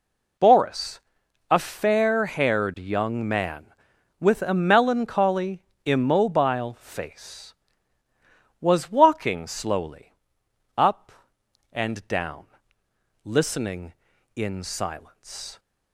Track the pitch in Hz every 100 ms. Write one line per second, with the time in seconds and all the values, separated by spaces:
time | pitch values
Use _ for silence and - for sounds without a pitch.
0 | _ _ _ _ 202 240 - - - -
1 | _ _ _ _ _ 175 - - 214 214
2 | 220 226 214 - 135 107 104 87 95 101
3 | 110 117 107 107 90 76 76 _ _ _
4 | _ _ 175 226 - 185 175 208 247 240
5 | 226 - 196 190 185 190 _ _ - 135
6 | 127 165 214 165 135 123 120 117 - -
7 | 78 - - - - _ _ _ _ _
8 | _ _ _ _ _ _ 165 175 - 226
9 | 311 311 - 87 82 - 110 101 80 71
10 | - _ _ _ _ _ _ - 170 -
11 | _ - _ _ _ _ _ 117 113 107
12 | - 95 85 73 87 _ _ _ _ _
13 | _ _ 104 127 160 139 107 90 87 _
14 | _ _ _ - 104 95 90 - 92 76
15 | - _ - - - - _ _ _